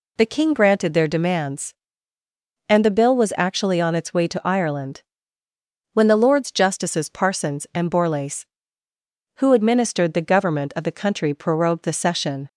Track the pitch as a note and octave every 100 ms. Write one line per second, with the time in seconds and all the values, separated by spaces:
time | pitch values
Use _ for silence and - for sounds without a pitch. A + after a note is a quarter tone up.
0 | _ - A3 - D#4 C#4+ G3+ G3 F3+ D#3+
1 | D#3 D#3+ F3 F3+ C#3+ C#3 - _ _ _
2 | _ _ _ _ _ _ - G#3+ A3 G3
3 | A#3+ C4 G#3+ - F3+ - G3 F3 E3+ E3
4 | - F3 E3+ - - F#3+ E3 C#3+ C3+ C3+
5 | _ _ _ _ _ _ _ _ _ -
6 | A3 G#3+ A#3+ C#4+ B3 - F#3+ - F3+ E3+
7 | D3+ - F#3+ F#3+ D#3 C#3+ - F3 E3+ F3
8 | E3+ D3 C#3+ - - _ _ _ _ _
9 | _ _ _ _ C4+ B3 G#3+ B3 A#3 -
10 | E3+ E3+ D#3+ F#3+ G3 D3 C#3+ - D#3+ -
11 | G3+ G3+ D#3 D3 - D#3+ E3+ E3 - D#3
12 | F3 E3+ D#3+ C#3 C#3+